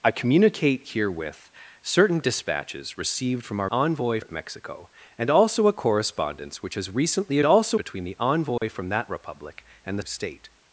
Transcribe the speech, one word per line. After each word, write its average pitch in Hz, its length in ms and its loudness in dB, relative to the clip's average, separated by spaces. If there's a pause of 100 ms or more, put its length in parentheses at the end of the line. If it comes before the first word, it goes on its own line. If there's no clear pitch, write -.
I 117 60 6
communicate 139 800 2
herewith 85 600 -4 (320)
certain 185 360 4
dispatches 76 800 -4
received 123 480 -4
from 104 140 -4
our 98 120 0
envoy 127 480 0
at - 120 -12
Mexico, - 580 -12 (280)
and 117 120 0
also 208 360 6
a 208 60 6
correspondence 80 920 -2
which 95 120 -8
has 95 160 -6
recently 143 540 0
also 196 360 4
between - 280 -4
the 90 160 -8
envoy 127 480 0
from 92 220 -6
that 110 180 -2
Republic 73 560 -12 (220)
and 95 120 -4
the 101 40 -6
Of 95 100 -8
State. - 400 -10 (240)